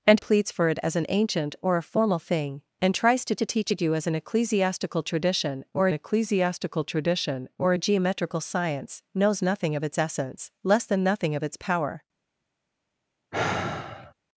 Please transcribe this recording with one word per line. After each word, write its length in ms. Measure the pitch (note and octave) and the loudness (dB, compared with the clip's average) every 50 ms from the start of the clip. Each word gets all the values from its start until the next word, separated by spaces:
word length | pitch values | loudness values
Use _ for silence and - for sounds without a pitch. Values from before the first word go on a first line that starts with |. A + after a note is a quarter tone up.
| _ | _
And 160 | - G#3+ | 6 6
pleads 360 | G#3+ - - G#3+ G#3 G3+ - | 6 4 2 2 2 2 0
for 180 | - - E3+ E3 | -2 0 2 2
it 100 | D#3 - - | 2 0 -2
as 120 | E3 D#3 | -2 -2
an 100 | F3 D#3 - | -2 -2 0
ancient 460 | - G3+ A3 G#3+ - F3 D3 D3 - - | 0 0 0 0 0 -2 -2 -4 -6 -4
or 160 | - F#3 F3+ | -2 0 0
a 60 | E3+ D#3+ | 0 -2
formal 360 | - - A3 A3 G#3+ F#3 E3 | -2 0 0 2 2 0 -2
thing, 420 | - - F3+ D#3+ D3 C#3+ C#3 C#3 _ _ _ _ | -2 -2 -2 -2 -2 -4 -6 -10 _ _ _ _
and 140 | F#3+ F#3 F#3 | 0 0 0
tries 300 | - - A#3 B3 - - | 4 2 2 2 2 0
to 100 | - G#3+ | -4 -2
to 100 | - A3 | -2 -2
teach 280 | - - A3 G3+ - | -2 -2 -2 0 0
it 120 | G3 - | 0 0
you 120 | E3+ D#3+ D#3 | 2 0 0
as 120 | D#3+ - | 0 0
an 80 | F3 D#3+ | 0 -2
ecclesiastical 880 | D#3+ _ - - A3+ A#3 A3 A3 G3 F#3 F#3 F#3 - - E3 - E3+ | -2 _ -2 0 0 0 2 2 2 2 0 0 -4 -6 -2 -2 -4
tradition 640 | D#3 - E3+ D#3+ D#3+ F3+ F#3 - - D3 C3+ C3+ C3+ _ _ | -2 -2 -4 0 0 0 0 0 -2 -4 -4 -6 -10 _ _
or 140 | - F#3+ F#3 | 2 2 2
ecclesiastical 920 | D#3+ D3+ - - G#3+ A3 A3+ - G#3 F#3 F3+ F3+ F3 - - E3+ - D#3+ D3 | 2 0 -2 0 0 0 2 2 2 2 2 0 0 -4 -8 -4 -2 -4 -4
tradition 640 | - - D#3+ D3 E3+ F3 - - - C3+ B2+ B2+ - _ - | 0 -2 0 0 0 0 0 -2 -4 -4 -4 -6 -10 _ 0
or 140 | F3+ F#3 | 2 2
a 60 | F3+ F3 | 2 2
geometrical 640 | - - G3+ G3 F3+ F3+ G3 - F#3 - - D#3+ | 2 2 2 4 4 2 0 -2 -4 -4 -4 -6
science, 600 | - - - F3+ F3 E3+ D3 C#3 - - - - _ _ _ | -6 -2 -4 -2 -2 0 -2 -4 -6 -10 -14 -20 _ _ _
knows 280 | F#3+ G3 G#3+ G#3 - | 2 2 2 2 2
nothing 320 | F#3 F3+ F#3+ - - D#3+ D3+ | 0 0 0 0 -2 -2 0
of 80 | D3 | 0
its 160 | D#3 D3+ - - | -2 -2 0 0
essence, 520 | D#3 D#3 - - C3+ C3 - - - - _ _ | -2 0 -2 -4 -6 -6 -8 -12 -16 -18 _ _
less 220 | - F#3+ G3+ A#3 - | 2 2 2 2 2
than 180 | - G3+ F#3+ | 0 0 2
nothing 320 | F#3 F#3 G3+ - - D#3 D3+ | 2 2 2 0 0 -2 -2
of 80 | C#3+ | -2
its 140 | D3+ D3 - | -4 -4 -6
power. 460 | - - - F3+ E3+ D#3 C3+ - D3+ _ _ _ _ _ _ _ _ _ _ _ _ _ _ _ _ _ _ _ _ _ _ _ _ _ _ - - - - G#2 G2+ - - - - - - - - - - _ _ _ _ _ | -8 -4 -2 0 0 0 -2 -4 -8 _ _ _ _ _ _ _ _ _ _ _ _ _ _ _ _ _ _ _ _ _ _ _ _ _ _ -4 -2 -2 0 -2 -2 -4 -4 -6 -8 -10 -12 -14 -16 -18 -20 _ _ _ _ _